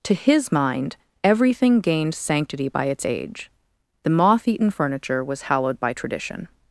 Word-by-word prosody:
To 205 - +2
his 275 - +2
mind 135 -4 -1 0.3
everything 245 +4 +4
gained 160 -4 -1
sanctity 150 -3 -2
by - - -2
its 140 0 -3
age: - - -6 0.5
the 160 - -1
moth 195 +9 +4
eaten 220 -2 +2
furniture 135 -7 -3
was 140 0 -7
hallowed 130 -2 -1
by 120 -1 -1
tradition. - - -8
155 Hz, 150 wpm, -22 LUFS, 135-215 Hz, 0.5 s, everything